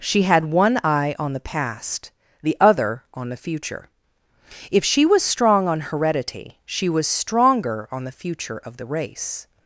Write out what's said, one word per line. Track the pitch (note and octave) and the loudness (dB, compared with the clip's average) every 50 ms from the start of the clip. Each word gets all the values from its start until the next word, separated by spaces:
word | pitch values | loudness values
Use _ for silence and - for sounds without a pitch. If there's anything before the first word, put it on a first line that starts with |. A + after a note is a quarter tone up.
| - | -6
She | - - G#3 F#3 | 0 0 0 4
had | F#3+ F3+ E3 D#3+ | 4 4 4 4
one | D#3 D#3 F3 G3 A3 B3 B3 | 2 2 2 2 2 2 0
eye | - D#3 D3+ D3 C#3+ C#3+ - - | 0 0 0 2 0 -2 -4 -4
on | D3+ C#3+ C3+ | -4 -4 -4
the | C3 | -6
past, | _ - - D#3 C#3 A#2+ A2 A2 - - - - - - _ _ _ _ _ _ - | _ -6 -6 -4 -4 -4 -6 -8 -10 -10 -10 -10 -12 -16 _ _ _ _ _ _ -4
the | D#3 D#3+ _ | -4 2 _
other | F#3 G#3+ G#3 D#3 A#2 G#2 A2+ B2 _ _ - | 6 6 6 4 0 -2 -2 -6 _ _ -12
on | C3 B2+ A#2+ | -10 -8 -8
the | B2 - - | -10 -10 -8
future. | F3 D#3+ D3+ - - - - - _ _ _ _ _ _ _ _ _ _ _ _ _ - - - - | -8 -8 -8 -8 -10 -12 -12 -14 _ _ _ _ _ _ _ _ _ _ _ _ _ -20 -20 -10 0
If | - G3+ - | 0 0 0
she | - - C#4+ D4 | 2 2 4 6
was | D#4+ G#4 G4 - | 6 6 4 4
strong | - - - B3 A3 G#3 G3 F#3+ | 0 0 2 4 4 4 4 2
on | F3+ D#3+ D#3 | 0 -2 -2
heredity, | D3 - - D3 D#3 D#3 D#3 C#3 B2 - - G2+ - - - _ _ | -4 -6 -4 0 0 0 0 0 -4 -6 -10 -12 -16 -16 -20 _ _
she | - - - G3 | -10 -6 -2 -2
was | F3 D#3+ D#3+ D#3 | 0 0 0 0
stronger | - - - - - A3 A#3 B3 C4 C4+ A#3 D#3 A#2+ A2 A2 G#2+ _ | 0 -2 -4 -4 -2 2 4 4 4 4 2 -2 -4 -6 -6 -8 _
on | C3 C3 B2+ | -10 -8 -8
the | B2+ | -10
future | - - - F3 E3 - - - A2+ - | -12 -8 -6 -6 -6 -6 -8 -10 -10 -10
of | - A#2 A#2+ | -10 -14 -12
the | B2 B2 | -12 -8
race. | A2+ D3 D#3+ D3 - - - - - - - - _ _ _ _ | -6 -4 -4 -4 -6 -8 -10 -10 -8 -10 -10 -14 _ _ _ _